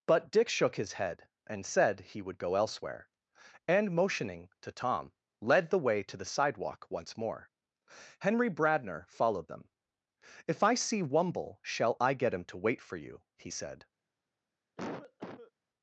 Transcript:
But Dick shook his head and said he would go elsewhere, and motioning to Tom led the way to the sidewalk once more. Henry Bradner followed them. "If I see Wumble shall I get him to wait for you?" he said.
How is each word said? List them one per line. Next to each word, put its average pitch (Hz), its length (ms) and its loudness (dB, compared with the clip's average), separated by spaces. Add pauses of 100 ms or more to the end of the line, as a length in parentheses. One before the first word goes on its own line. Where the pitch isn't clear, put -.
But 165 240 4
Dick 226 180 6
shook - 280 2
his 110 180 -4
head 90 340 -4 (180)
and 101 200 -6
said 127 340 4
he 98 220 -12
would 92 160 -8
go 90 180 0
elsewhere, 95 540 -2 (580)
and 190 260 2
motioning 110 540 -2 (140)
to 98 100 -12
Tom 95 400 -4 (300)
led 156 300 2
the 202 60 2
way 110 260 2
to - 120 -12
the 95 80 -12
sidewalk 104 680 -4
once 85 280 -8
more. 107 320 -6 (720)
Henry 233 280 2
Bradner 139 600 0
followed 104 400 0
them. - 220 -14 (800)
"If - 160 0
I 226 120 6
see 226 260 -2
Wumble 139 640 0
shall - 360 0
I 127 140 4
get 117 220 0
him 87 100 -6
to - 140 -14
wait 110 200 0
for - 180 -12
you?" 69 260 -14 (140)
he - 120 -16
said. 67 380 -10 (2000)